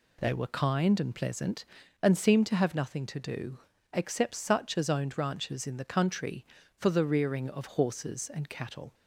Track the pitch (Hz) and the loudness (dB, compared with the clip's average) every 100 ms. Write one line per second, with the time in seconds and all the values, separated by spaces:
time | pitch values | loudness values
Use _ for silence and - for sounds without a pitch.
0 | _ - 120 127 123 - 139 135 175 202 | _ -4 -2 -2 -4 0 0 2 2 2
1 | 131 - 127 - 180 - - - - _ | 0 -2 -6 -2 -4 -4 -12 -20 -20 _
2 | 202 180 - 220 214 185 185 156 135 151 | 4 6 6 6 4 2 2 2 -4 -4
3 | 127 147 135 120 - 127 _ _ _ - | -6 -8 -6 -6 -8 -10 _ _ _ -4
4 | 180 - 240 - - 208 - - 151 143 | -4 0 0 -2 0 0 2 -2 0 0
5 | 139 143 139 - - 135 139 127 131 185 | 0 -2 -4 -4 -8 -6 -8 -8 -2 2
6 | 185 - 135 123 _ - _ _ 196 170 | 2 0 -6 -8 _ -20 _ _ 2 4
7 | 151 147 143 135 131 139 - - 127 - | 4 2 2 -2 -6 -8 -6 0 0 0
8 | - 123 - 160 143 - 120 - - _ | -10 -8 -8 -8 -8 -8 -10 -10 -14 _